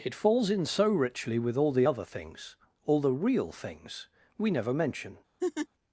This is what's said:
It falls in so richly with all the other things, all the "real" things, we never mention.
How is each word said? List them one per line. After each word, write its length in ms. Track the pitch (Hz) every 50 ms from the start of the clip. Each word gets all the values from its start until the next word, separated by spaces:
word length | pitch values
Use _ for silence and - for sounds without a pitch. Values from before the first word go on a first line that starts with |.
| -
It 120 | 131 -
falls 340 | - - 208 226 254 233 180
in 160 | 214 196 160
so 220 | - - - 208
richly 500 | 214 214 165 131 123 - - - 123 113
with 180 | 117 117 120 117
all 160 | 135 151 151
the 140 | 131 127 127
other 220 | 151 139 110 87
things, 500 | - - 98 80 78 - - - - - _ _ _ _ _ _
all 160 | - 151 151
the 100 | 143 135
"real" 400 | 127 135 180 247 269 180 101 80
things, 560 | - - - 101 82 78 80 117 - - - _ _ _ _ _ _
we 120 | - 208 220
never 240 | 180 127 101 120 127
mention. 440 | 151 165 131 - - - 101 98 - _ _ _ _ 349 359 - 311 302 _ _ _ _ _